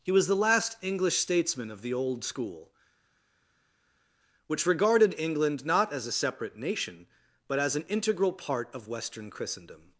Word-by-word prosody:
He 185 - -2
was 190 -1 +6
the 195 - +3
last 225 +2 +4
English 185 -2 +1
statesman 170 -10 +1
of 105 -1 -14
the 120 +1 -5
old 130 -1 -2
school, - - -6 1.8
which 155 +2 -1
regarded 210 +4 +6
England 150 -3 -1
not 185 +5 +3
as 130 -5 -4
a 120 - -5
separate - - -2
nation, 85 0 -4 0.4
but 140 - -1
as 145 0 +2
an 150 +2 -2
integral 210 -2 +1
part 140 -10 -4
of 120 -5 -12
Western 115 -2 -7
Christendom. - - -9
160 Hz, 155 wpm, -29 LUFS, 125-195 Hz, 1.8 s, was